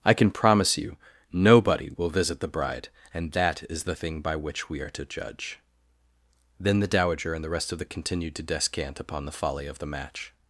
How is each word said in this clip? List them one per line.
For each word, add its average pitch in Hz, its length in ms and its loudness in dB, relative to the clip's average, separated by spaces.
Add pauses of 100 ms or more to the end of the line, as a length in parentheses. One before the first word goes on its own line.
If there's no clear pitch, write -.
I 113 100 6
can 104 180 6
promise 104 460 4
you, - 200 -8 (340)
nobody 98 640 6
will 85 140 -2
visit 85 300 0
the 80 80 -4
bride, 71 420 -6 (240)
and 82 200 -6
that 90 360 0
is 82 140 -6
the 82 120 -4
thing 80 280 -6
by 78 160 -2
which 76 320 -8
we 73 120 -6
are 73 100 -8
to - 140 -10
judge." - 540 -12 (1000)
Then 101 200 4
the 101 80 2
dowager 87 480 0
and 80 80 -6
the 78 60 -8
rest 85 220 -4
of 85 80 -6
the 90 60 -6
continued 85 520 -6
to 82 60 -8
descant 76 580 -4
upon 73 260 -8
the 73 60 -8
folly 71 340 -4
of 71 120 -10
the - 80 -8
match. 71 460 -10 (180)